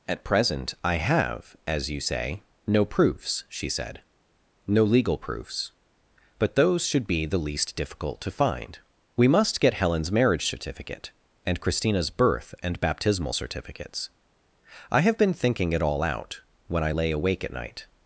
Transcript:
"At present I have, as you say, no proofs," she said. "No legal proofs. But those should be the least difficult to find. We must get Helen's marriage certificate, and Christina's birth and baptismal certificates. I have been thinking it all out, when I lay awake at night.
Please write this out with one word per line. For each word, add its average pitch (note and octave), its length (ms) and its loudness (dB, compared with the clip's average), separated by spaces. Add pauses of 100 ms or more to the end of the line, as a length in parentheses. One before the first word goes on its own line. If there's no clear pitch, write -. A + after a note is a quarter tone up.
"At - 160 -6
present F#2+ 500 0 (100)
I F2 120 0
have, E2 600 -2 (120)
as D2 220 -2
you C#2+ 100 -4
say, C2+ 440 -6 (220)
no G#2 200 2
proofs," - 640 0
she - 200 -8
said. A#1 320 -8 (640)
"No G#2+ 180 4
legal G#2 340 4
proofs. - 560 -10 (640)
But - 160 0
those E3+ 300 4
should C3+ 200 0
be D#2+ 200 0
the D#2 120 -2
least D2+ 380 -4
difficult - 460 -6
to - 100 -6
find. C#2+ 480 -2 (360)
We A#2+ 120 6
must F#3+ 320 4
get C3 160 4
Helen's E2+ 360 2
marriage G#2+ 340 4
certificate, - 680 -8 (340)
and F2+ 160 -2
Christina's F#2 480 0
birth G#2 540 0
and F2+ 160 -4
baptismal E2+ 560 0
certificates. - 760 -10 (840)
I B2+ 100 4
have A3 160 4
been G3 160 4
thinking F#2+ 400 2
it D#2+ 80 2
all D2 220 2
out, C2+ 380 -4 (260)
when E2 160 0
I D#2 100 0
lay D#2+ 200 0
awake F2 320 0
at - 100 -8
night. A#1 340 -10 (180)